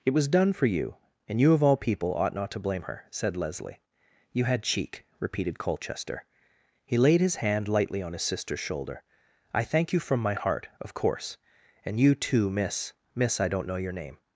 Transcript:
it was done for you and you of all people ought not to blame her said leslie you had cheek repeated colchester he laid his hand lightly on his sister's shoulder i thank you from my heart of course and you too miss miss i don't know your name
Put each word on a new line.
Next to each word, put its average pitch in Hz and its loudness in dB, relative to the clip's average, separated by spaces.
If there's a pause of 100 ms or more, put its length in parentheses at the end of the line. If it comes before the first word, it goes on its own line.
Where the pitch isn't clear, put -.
it 135 2
was 147 2
done 185 4
for - 2
you 78 0 (320)
and 110 -2
you 151 8
of 151 4
all 139 6
people 90 -2
ought 87 0
not 101 -4
to - -6
blame 95 -2
her - -10
said 92 -4
leslie 80 -6 (500)
you 123 0
had 120 0
cheek - -4 (140)
repeated 87 -2
colchester - -6 (640)
he 120 0
laid 151 6
his 180 2
hand 104 0
lightly 104 2
on 87 -6
his 85 -6
sister's - -4
shoulder 69 -6 (500)
i 117 0
thank 160 0
you 180 2
from 135 0
my 107 0
heart - -2 (120)
of - -12
course - -2 (480)
and 107 -2
you 139 6
too 113 2
miss 98 -4 (200)
miss 120 0
i 98 2
don't 92 -2
know 92 -4
your 92 -4
name 80 -10 (180)